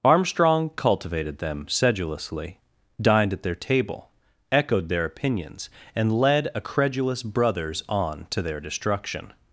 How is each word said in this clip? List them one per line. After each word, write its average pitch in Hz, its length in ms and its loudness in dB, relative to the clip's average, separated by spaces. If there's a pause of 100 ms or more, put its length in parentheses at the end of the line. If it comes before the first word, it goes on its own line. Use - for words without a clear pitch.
Armstrong 160 680 4
cultivated 82 680 0
them 76 300 -6
sedulously, 82 920 -2 (400)
dined 107 340 4
at 92 100 -8
their 87 120 -2
table, - 540 -2 (420)
echoed 120 380 2
their 85 160 0
opinions, 98 640 -4 (260)
and 110 240 2
led 143 360 4
a 104 60 -2
credulous 131 640 -2
brothers 101 680 -2
on 82 420 -2
to - 100 -2
their 78 200 -4
destruction. 82 720 -6 (200)